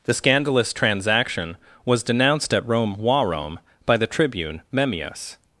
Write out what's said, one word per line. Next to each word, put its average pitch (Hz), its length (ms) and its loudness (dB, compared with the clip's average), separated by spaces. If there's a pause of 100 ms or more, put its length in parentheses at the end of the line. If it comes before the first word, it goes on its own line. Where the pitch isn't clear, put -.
The 120 100 2
scandalous 135 580 2
transaction 104 840 0 (280)
was 123 180 2
denounced 131 520 2
at 101 120 0
Rome 113 320 0
Rome 107 600 0 (260)
by 117 120 4
the 110 100 0
Tribune 87 640 -2
MEMMIUS. 113 680 -4 (220)